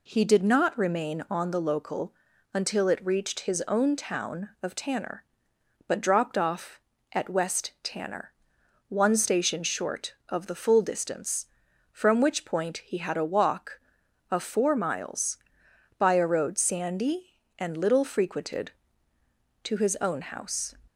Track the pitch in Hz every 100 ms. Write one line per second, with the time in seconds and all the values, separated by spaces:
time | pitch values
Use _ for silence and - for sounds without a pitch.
0 | _ 226 214 208 196 254 330 - 185 170
1 | 156 160 - 175 175 180 160 147 - -
2 | 170 _ _ _ _ 190 190 208 190 175
3 | 185 190 202 - - 175 - 214 277 285
4 | - 147 107 170 202 _ 185 - - 254
5 | - - _ _ _ _ _ _ - 196
6 | 185 196 247 208 165 175 - - _ _
7 | _ 190 - 185 185 - - _ - -
8 | - 101 - _ _ _ _ _ _ 196
9 | 202 220 - 180 180 170 170 - 170 -
10 | - - - 175 185 175 - 226 185 -
11 | - - - - - _ _ _ _ -
12 | 214 226 285 302 - 170 165 - - 180
13 | 170 160 160 196 180 - - - _ _
14 | _ _ _ 180 - - 277 277 165 92
15 | 92 - - - _ _ _ _ _ _
16 | 190 180 170 170 143 202 - 180 175 185
17 | 254 359 359 _ _ _ 175 160 190 254
18 | 269 - 185 - 156 - - _ _ _
19 | _ _ _ _ _ _ - 208 202 -
20 | 196 165 175 - 202 - - - -